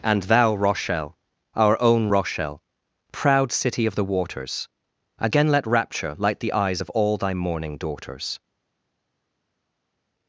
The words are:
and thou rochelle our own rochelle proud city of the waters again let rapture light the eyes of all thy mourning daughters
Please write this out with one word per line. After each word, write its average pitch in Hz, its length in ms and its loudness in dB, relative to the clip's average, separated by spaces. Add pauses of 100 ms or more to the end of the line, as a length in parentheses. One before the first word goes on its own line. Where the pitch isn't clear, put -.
and 107 200 2
thou 110 320 4
rochelle 98 600 -2 (400)
our 110 240 4
own 117 300 4
rochelle 85 540 -2 (500)
proud 135 400 2
city 117 340 -2
of 107 100 -2
the 104 80 2
waters 90 640 -4 (520)
again 147 300 2
let 143 160 2
rapture 110 500 -2
light 104 220 0
the 113 140 -4
eyes 95 280 -2
of 90 120 -6
all 107 260 0
thy 95 160 -2
mourning 82 460 -4
daughters 71 600 -8 (1900)